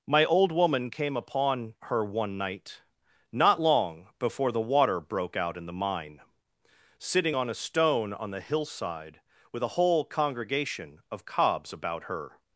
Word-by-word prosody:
'My 150 +2 +7
old 185 +3 +5
woman 155 -7 +2
came 145 +2 -3
upon 125 -2 -1
her 110 - 0
one 105 -1 -3
night, 95 0 -7 0.5
not - - +5
long 95 - +2
before 125 +1 0
the 115 -1 -1
water 130 -4 +3
broke 85 +3 -5
out 85 +1 -2
in 85 - -10
the 85 - -10
mine, 90 -6 -4 0.8
sitting 165 -5 +2
on 130 -3 0
a 115 - -4
stone 150 -11 +1
on 100 - -8
the 95 -1 -7
hillside 85 - -5 0.3
with 120 - -6
a 120 - 0
whole 175 -4 +3
congregation 135 - -2
of - - -10
cobs - - +1
about - - -5
her. - - -8
120 Hz, 160 wpm, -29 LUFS, 95-150 Hz, 0.8 s, My